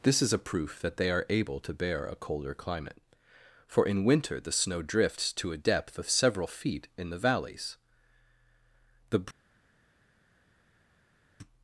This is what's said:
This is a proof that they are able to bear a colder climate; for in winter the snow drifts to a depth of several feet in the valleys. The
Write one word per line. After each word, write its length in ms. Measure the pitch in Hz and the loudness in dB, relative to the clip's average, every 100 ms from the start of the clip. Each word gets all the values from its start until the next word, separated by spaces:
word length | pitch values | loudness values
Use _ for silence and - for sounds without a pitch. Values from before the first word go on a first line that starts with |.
This 180 | 131 135 | 4 4
is 100 | 123 | 4
a 60 | 107 | 2
proof 420 | - 92 76 - | 0 -4 -4 -4
that 160 | 82 - | -6 0
they 140 | 92 | 2
are 160 | 90 - | 2 2
able 300 | 107 107 69 | 0 0 -4
to 140 | - | -6
bear 320 | 80 90 78 | -4 -2 -2
a 100 | - | -4
colder 400 | - - 76 69 | -8 -6 -4 -4
climate; 440 | 71 - 85 73 - _ _ _ - - - _ | -6 -6 -6 -6 -14 _ _ _ -20 -20 -20 _
for 200 | - - | 2 4
in 160 | 101 | 4
winter 360 | 104 151 - 65 | 6 4 2 -6
the 120 | 80 | -2
snow 300 | - - 87 | 0 0 -2
drifts 500 | 78 110 92 - - | 0 2 2 0 -6
to 180 | - 92 | -4 -6
a 60 | 80 | 0
depth 420 | 110 92 - - | 2 2 0 -10
of 100 | - | 0
several 380 | - 127 95 82 | 4 4 2 -6
feet 400 | - - - - - | -4 -4 -4 -8 -10
in 120 | 87 | -8
the 80 | 87 | 0
valleys. 580 | 120 117 65 - - - _ _ _ _ _ _ _ _ _ _ _ _ _ | 2 2 -2 -10 -12 -12 _ _ _ _ _ _ _ _ _ _ _ _ _
The 120 | 104 90 - _ _ _ _ _ _ _ _ _ _ _ _ _ _ _ _ _ _ _ _ - _ | -2 -2 -18 _ _ _ _ _ _ _ _ _ _ _ _ _ _ _ _ _ _ _ _ -20 _